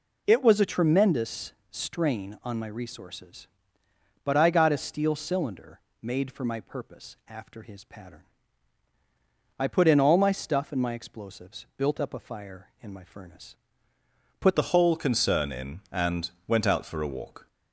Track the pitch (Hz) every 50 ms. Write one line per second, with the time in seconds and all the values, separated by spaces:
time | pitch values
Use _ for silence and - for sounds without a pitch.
0 | _ _ _ _ _ - 214 226 - 240 208 196 208 - - - 170 156 156 185
1 | 214 208 156 123 113 - - - - - _ _ _ _ - - - - - 170
2 | 165 151 127 104 95 98 104 - _ 123 117 113 113 110 104 117 120 110 - -
3 | 98 90 - - 92 90 - - - _ _ _ _ _ _ _ _ _ _ _
4 | _ _ _ _ _ 143 139 147 160 175 165 170 160 156 147 135 - - - 156
5 | 151 156 156 - - - 180 190 160 120 95 78 80 80 - _ _ _ _ _
6 | - 113 123 135 139 131 - - 131 117 117 113 - _ - 131 117 _ 85 -
7 | - - - _ _ _ 110 110 107 _ - 113 107 - 101 95 - _ - 107
8 | 95 90 85 78 85 _ _ _ _ _ _ _ _ _ _ _ _ _ _ _
9 | _ _ _ _ _ _ _ _ _ _ _ - 135 135 - - 180 160 151 143
10 | 135 143 165 190 196 196 190 - - - 156 139 139 - 147 131 127 123 117 117
11 | - - _ 113 104 98 - - 90 92 - - - _ _ - 135 143 151 -
12 | 147 127 - 117 _ - 120 107 101 98 95 92 98 _ _ _ - 104 95 95
13 | 92 _ _ 104 92 87 82 80 - - - _ _ _ _ _ _ _ _ _
14 | _ _ _ _ _ _ _ _ - 190 - - 135 - - 180 175 170 165 -
15 | - 139 120 - - 101 92 78 73 71 65 64 65 69 76 95 _ _ - 92
16 | 87 87 87 87 82 - _ _ _ - 113 113 101 104 90 - - - - 78
17 | 76 71 67 64 57 - _ - - _ _ _ _ _